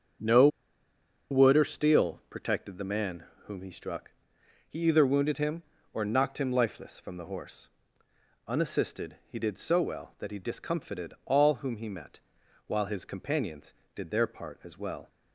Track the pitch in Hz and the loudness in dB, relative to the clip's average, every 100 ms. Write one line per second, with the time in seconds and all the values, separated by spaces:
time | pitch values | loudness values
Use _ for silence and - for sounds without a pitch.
0 | _ _ 110 120 147 _ _ _ _ _ | _ _ 4 8 6 _ _ _ _ _
1 | _ _ _ 131 135 139 - - 151 143 | _ _ _ 6 8 6 2 0 4 4
2 | 90 78 _ - - 107 - 92 95 104 | 4 -4 _ -10 -2 -2 -4 -8 -4 -2
3 | 101 85 - _ - 98 95 - 92 85 | -4 -6 -14 _ -12 -10 -10 -10 -8 -8
4 | - _ _ _ _ _ _ 165 170 156 | -10 _ _ _ _ _ _ -2 2 6
5 | 135 139 143 147 147 165 _ _ _ 113 | 6 4 0 0 -2 -4 _ _ _ -4
6 | 104 123 135 - 131 127 113 - - - | 0 0 0 -2 0 2 0 -2 -16 -12
7 | - 90 85 92 76 - - _ _ _ | -12 -10 -8 -8 -8 -16 -20 _ _ _
8 | _ _ _ _ - 127 156 - 120 - | _ _ _ _ -4 -2 0 0 -2 -4
9 | 80 - _ 117 107 92 - 175 120 76 | -10 -12 _ -4 -4 -4 0 0 0 -4
10 | 73 _ 101 101 90 - - 165 - 90 | -10 _ -8 -6 -8 -8 -4 -6 -4 -8
11 | 85 - - 139 147 135 135 110 110 92 | -8 -12 0 4 4 2 -6 -6 -8 -8
12 | 73 - _ _ _ _ - 107 101 104 | -12 -20 _ _ _ _ -4 -2 -2 -4
13 | - 95 - 156 98 76 - _ _ - | -6 -10 -4 -4 -4 -8 -16 _ _ -12
14 | 87 107 113 - 82 73 90 82 98 76 | -4 -2 -2 -4 -12 -12 -18 -8 -8 -8
15 | - _ _ | -12 _ _